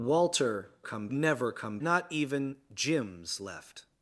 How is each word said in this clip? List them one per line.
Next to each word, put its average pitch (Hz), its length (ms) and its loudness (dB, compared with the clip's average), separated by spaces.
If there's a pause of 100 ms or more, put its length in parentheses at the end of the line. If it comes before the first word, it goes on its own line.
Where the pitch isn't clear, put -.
Walter 131 760 2
come 107 320 -8
never 139 400 2
come 107 300 -8
not 175 280 2
even 139 480 -2 (160)
Jims 101 680 -2
left. 90 460 -14 (160)